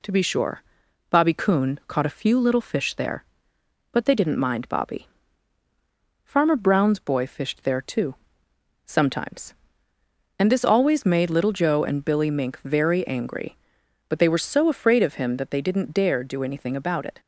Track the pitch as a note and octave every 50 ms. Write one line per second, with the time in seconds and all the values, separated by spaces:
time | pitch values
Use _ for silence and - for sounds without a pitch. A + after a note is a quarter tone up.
0 | - - F#3 G3 F3+ - - - G#2+ D2 - - _ _ _ _ _ _ _ _
1 | _ _ - - E3 E3 D#3+ - - - F#3 C#3 C3 C3 C#3 - _ - - D3+
2 | C#3+ D3 - - - G#3+ A#3 B3+ A#3+ A#3+ A#3+ A#3+ - - - - - - - -
3 | B2+ - - - _ _ _ _ _ _ _ _ _ _ _ _ _ _ _ A#3+
4 | - - - G#3+ F3+ D#3+ C#3+ B2+ C3+ B2+ A#2+ A2+ B2+ - - - - - - -
5 | - _ _ _ _ _ _ _ _ _ _ _ _ _ _ _ _ _ _ _
6 | _ _ _ _ _ _ - C#4 D4+ D#4 D#4+ A#3+ F#3+ F#3+ G3 F#3+ G3+ G#3+ G#3+ -
7 | _ - C#3 B2+ B2+ C3+ - - C#3 - - _ _ C#3 C3 C3 - - - A#3
8 | F#3 C3 C3+ _ _ _ _ _ _ _ _ _ _ _ _ _ _ - - D#3+
9 | D3 C3 - - D2 - - - - - - _ _ _ _ _ _ _ _ _
10 | _ _ _ _ _ _ _ - G3 G#3+ B3+ B3 - - G#3 A#3+ C4+ D4 D#4 D4
11 | - F#3 F3 E3+ F3 E3+ E3 E3 F3+ G#3+ G3+ - E3+ D#3 D3 D3 - - C#3+ C#3+
12 | C#3 D#3 D3 D3+ D3+ D3+ D3 C#3+ C3 B2+ C3 - - C3+ D3 D3+ D3+ E3 F3 F#3
13 | - - C3 B2 A#2+ - - - - - - _ _ _ _ _ _ _ _ _
14 | _ _ - - E3+ E3 E3 E3 - - - C#4+ D#4+ E4 C#4+ - - A3+ A#3 B3
15 | G3 C#3+ - - C3+ A#2+ B2 B2+ C3+ _ - C#3+ C#3 F#3 F3+ G3 D#3 C3 D#3 G3
16 | G3 F#3 C#3+ B2 C3 C3+ - C#3 C3+ C3 C#3 C#3+ _ B2 C3 C#3 - F3+ F3+ D3+
17 | - - _ - _